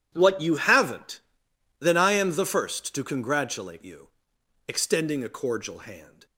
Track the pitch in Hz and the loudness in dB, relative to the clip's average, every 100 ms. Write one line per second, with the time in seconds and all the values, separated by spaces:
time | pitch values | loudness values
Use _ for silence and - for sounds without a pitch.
0 | _ 165 190 190 165 147 - 247 170 98 | _ 4 4 4 -2 0 4 4 4 -4
1 | - - _ _ _ _ _ _ 156 170 | -14 -20 _ _ _ _ _ _ 2 4
2 | 190 208 190 160 185 185 98 - - 143 | 4 2 0 -2 -2 -2 -2 -8 -8 -8
3 | 127 139 117 147 123 - 92 85 92 73 | -6 -6 -2 -2 -2 -8 -10 -14 -18 -18
4 | - _ _ _ _ _ - - - 165 | -20 _ _ _ _ _ -8 -6 0 0
5 | 160 147 120 - 131 113 101 85 - 87 | 0 -4 -6 -6 -4 -4 -6 -14 -18 -20
6 | 76 _ _ | -20 _ _